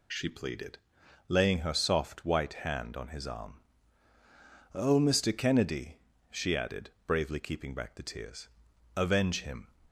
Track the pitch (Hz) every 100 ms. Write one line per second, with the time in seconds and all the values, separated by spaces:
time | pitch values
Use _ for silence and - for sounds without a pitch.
0 | _ - 82 - 67 58 - - _ _
1 | - - - 90 98 90 80 78 - 87
2 | 71 - 85 82 73 - - 69 58 65
3 | 64 73 65 57 52 53 _ _ _ _
4 | _ _ _ - - - - 90 127 143
5 | 143 135 - 107 127 131 87 76 71 -
6 | _ _ _ - 92 78 60 52 - _
7 | - 80 73 76 - 76 67 64 58 -
8 | - - 53 - - - _ _ _ -
9 | 90 98 95 87 73 62 - _ -